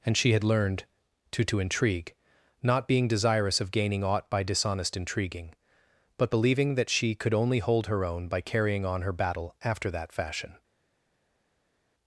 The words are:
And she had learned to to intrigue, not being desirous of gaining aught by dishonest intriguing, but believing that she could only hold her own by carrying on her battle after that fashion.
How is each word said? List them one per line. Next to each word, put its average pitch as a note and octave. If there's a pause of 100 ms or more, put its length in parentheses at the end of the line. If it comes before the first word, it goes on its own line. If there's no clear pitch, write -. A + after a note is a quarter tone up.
And A2+
she A#2
had G#2+
learned G#2 (460)
to -
to G#2
intrigue, F#2 (480)
not B2+
being B2+
desirous G#2+
of F#2+
gaining G2+
aught G2
by G2
dishonest G2
intriguing, F2+ (640)
but B2
believing C3
that B2
she A2
could A2
only A#2+
hold A2+
her G2+
own F2
by F#2
carrying G#2
on F#2
her F#2
battle F2
after A2
that E2
fashion. - (1500)